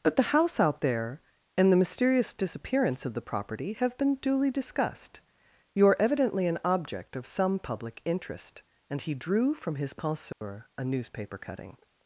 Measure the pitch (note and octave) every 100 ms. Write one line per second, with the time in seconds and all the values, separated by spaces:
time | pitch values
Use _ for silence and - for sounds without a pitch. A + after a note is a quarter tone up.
0 | E4 - - D4 E4 - E3 - C#3+ A#2
1 | A2+ C#3+ _ _ _ - F#3+ F#3 F#3 -
2 | B3+ C4 A3 - F#3+ - - C4+ G#3 C3
3 | C3 A2+ - G#2+ - A2 D#3 G#3+ B3 -
4 | C#4 C4+ C4+ C4+ C#4 G3 - - G#3 -
5 | - - _ _ _ _ _ G3 G3+ -
6 | A3+ C#4+ B3+ F#3+ F3+ E3+ F3 F#3 D3+ F#2+
7 | - C3 - - F#3+ G3 - A2 A#2 -
8 | - F3+ - F2 - - _ _ _ C#3+
9 | - C3+ D#3 G3+ C4 D4+ - C#3 C#3 -
10 | D#3 D#3 - - G#2 G2+ - - C3 C3
11 | A2+ - G2+ F#2+ - F#2+ F#2 - _ _